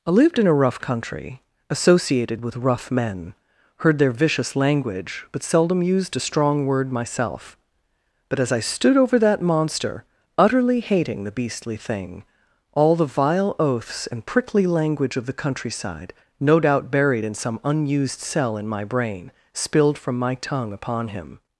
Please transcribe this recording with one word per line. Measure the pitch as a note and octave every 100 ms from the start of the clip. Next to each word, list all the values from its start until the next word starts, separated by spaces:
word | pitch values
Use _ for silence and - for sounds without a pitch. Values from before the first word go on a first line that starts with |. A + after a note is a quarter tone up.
I | -
lived | F#3+ D#4+ B3+
in | G3
a |
rough | D3 C3 -
country. | - A#2 - D2+ C2+ C3 _ _ _
Associated | D3+ - F3 - C3 A#2 A2+
with | A#2 A#2+
rough | C3 A#2+ -
men, | B2 A#2 F#2 E2 - _ _ _ _
heard | D#3+ D3
their | C#3
vicious | A#2+ D#3 - B2
language, | C#3 C3+ D3 B2+ F#2+ E2+ - -
but | C#3+
seldom | - E3 E3+ F#3
used | F3 F#3+ F#3
a | C3
strong | - D#3 D3 D3 C#3
word | C3+ C3
myself. | B2 A#2+ - A2+ C#2 - _ _ _ _ _ _ _ _
But | C3+
as | A#2+
I | A#2+
stood | - - B3 C4+
over | B3+ B3
that | G#3+ G#3
monster, | F3 D#3+ D#3 - A#2 - _ _ _ -
utterly | G3+ B3+ B3 B3
hating | - F#3+ B2+ G#2
the | G2+ G#2
beastly | A#2+ - A#2+ G#2+
thing, | - G#2 F2+ F2+ - _ _ _ _
all | D3 D3+ E3
the | D3
vile | - C#3 F3+ G3 -
oaths | D#3 A#2+ - - -
and | A#2
prickly | - B3 - G#3 F#3
language | E3+ D#3 C#3+ C3 C3+
of | A#2+
the |
countryside, | - D3 C3 A#2 - G2+ D#2+ F2+ - _ _
no | C#3 E3
doubt | D3+ C#3 D3
buried | C#3 C#3+ A#2+
in | G#2+
some | G#2 B2 A2+
unused | C#3+ D3+ C#3+ C#3+ C3+ -
cell | - E3 B2 A2
in | G#2+
my | G#2
brain, | G#2 B2 A#2 F#2+ C3 _ _
spilled | - - D#3 D3 D3
from | - B2
my | B2
tongue | C3 - C#3 A2
upon | G2 - A#2 A#2
him. | G2 D2 G#2 _